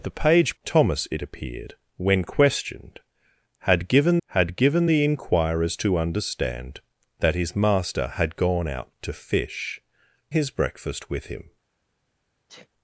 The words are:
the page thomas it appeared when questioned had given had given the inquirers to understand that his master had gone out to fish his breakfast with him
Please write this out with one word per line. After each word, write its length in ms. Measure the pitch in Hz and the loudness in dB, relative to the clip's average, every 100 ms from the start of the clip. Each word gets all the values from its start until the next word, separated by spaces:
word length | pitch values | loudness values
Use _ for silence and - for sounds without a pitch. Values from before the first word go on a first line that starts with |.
the 80 | 98 | -10
page 460 | - 151 170 151 - | 0 4 4 4 -4
thomas 420 | - 165 113 69 - | 0 2 4 0 -4
it 100 | 76 | -6
appeared 520 | 71 - 65 58 55 - _ - | -8 -10 -8 -8 -12 -18 _ -4
when 280 | 92 98 | 0 2
questioned 760 | 90 - 143 - - - - - _ _ _ _ _ _ | 0 2 2 2 -10 -14 -18 -20 _ _ _ _ _ _
had 280 | - 90 87 | 2 2 4
given 300 | 131 156 175 _ | 4 4 0 _
had 280 | 92 87 87 | 0 0 2
given 300 | 131 160 170 | 2 4 2
the 180 | 156 | 2
inquirers 720 | 147 147 - 87 80 82 85 - | 2 -2 0 2 2 0 -2 0
to 200 | 104 87 | 0 0
understand 840 | 82 90 - - 67 60 62 - _ _ _ _ | 0 -2 -6 -4 -4 -4 -12 -16 _ _ _ _
that 160 | 82 87 | 0 0
his 200 | 85 101 | -2 0
master 540 | 107 98 90 - 62 | 2 2 0 -4 -6
had 260 | - 82 - | -2 -4 0
gone 320 | 90 87 82 | 0 0 -4
out 240 | 65 - _ | -6 -10 _
to 120 | - | -12
fish 680 | - - 95 62 - - - _ _ _ _ _ | -12 -2 -2 -2 -8 -10 -12 _ _ _ _ _
his 200 | 156 143 | -4 -2
breakfast 580 | - 67 - 80 71 - | -2 -4 -4 -8 -8 -8
with 180 | 69 - | -8 -8
him 240 | 55 - _ _ _ _ _ _ _ _ _ _ - - _ | -12 -14 _ _ _ _ _ _ _ _ _ _ -20 -20 _